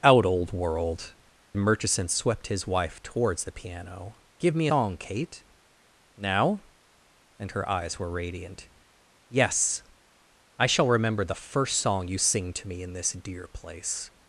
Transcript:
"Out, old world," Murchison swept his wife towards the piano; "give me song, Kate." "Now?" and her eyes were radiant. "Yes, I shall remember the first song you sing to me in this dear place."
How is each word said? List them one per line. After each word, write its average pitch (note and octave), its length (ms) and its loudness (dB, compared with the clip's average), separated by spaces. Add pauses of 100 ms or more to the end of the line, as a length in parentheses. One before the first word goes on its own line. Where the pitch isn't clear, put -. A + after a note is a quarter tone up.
"Out, C3 220 10
old F2+ 260 2
world," E2 600 -2 (440)
Murchison G2+ 520 2
swept - 380 0
his G2 200 -2
wife F2+ 340 -2
towards A#2 440 -2
the F#2+ 60 -10
piano; F#2 680 -12 (200)
"give E3 160 2
me D#3+ 140 2
song, A#2+ 320 2
Kate." - 440 -8 (720)
"Now?" G#2 460 2 (800)
and G2 140 -8
her G2 140 -2
eyes F2 300 -2
were F2 140 -6
radiant. F2 560 -8 (600)
"Yes, - 540 2 (800)
I B2+ 80 4
shall C#3+ 200 4
remember A2 380 2
the F#2 160 -6
first - 380 -2
song F#2+ 280 0
you F#2 120 -4
sing F2+ 340 0
to - 140 -10
me F#2 160 -8
in F2+ 100 -10
this F2+ 200 -4
dear F2+ 340 -10
place." - 640 -10 (180)